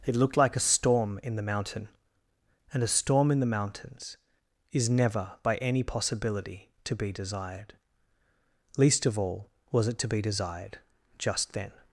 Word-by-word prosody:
It 130 - -1
looked 135 +3 +2
like 135 -5 +5
a - - 0
storm 115 -6 +4
in 120 -3 -6
the 105 - -4
mountain, 105 +1 -5 0.8
and 130 - -1
a 115 - +1
storm 140 +7 +4
in 140 - +3
the 130 - +2
mountains 105 -3 -6 0.5
is 120 -4 +1
never 115 -5 +1
by 115 -2 +1
any 130 0 0
possibility 100 -5 -4 0.2
to 130 - -3
be 105 -2 -4
desired 95 +1 -9 1.1
least 140 0 +6
of 110 -6 +1
all 100 +1 -5 0.2
was 115 -2 +3
it 120 - -6
to - - 0
be 110 -2 -1
desired 100 -5 -5 0.4
just - - -1
then. - - -8
110 Hz, 160 wpm, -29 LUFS, 100-125 Hz, 1.1 s, least